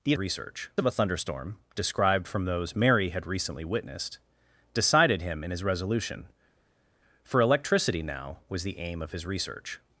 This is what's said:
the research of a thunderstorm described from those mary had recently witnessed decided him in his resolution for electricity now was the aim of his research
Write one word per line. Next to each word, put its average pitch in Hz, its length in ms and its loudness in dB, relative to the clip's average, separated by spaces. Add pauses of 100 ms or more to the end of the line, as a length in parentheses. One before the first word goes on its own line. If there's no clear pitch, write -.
the 143 140 2
research - 640 -6
of 160 80 -2
a 120 40 4
thunderstorm 87 680 -2 (160)
described 95 520 2
from 95 180 -2
those 87 300 -2
mary 107 360 4
had 82 160 -6
recently 80 380 -4
witnessed - 540 -6 (540)
decided 120 480 4
him 80 220 -6
in 85 80 -6
his 87 120 -4
resolution 95 640 -2 (960)
for 127 160 4
electricity 120 640 4
now 69 360 -8 (100)
was 90 140 -4
the 92 160 -6
aim 85 240 -4
of 78 80 -6
his 85 160 -8
research - 540 -6 (200)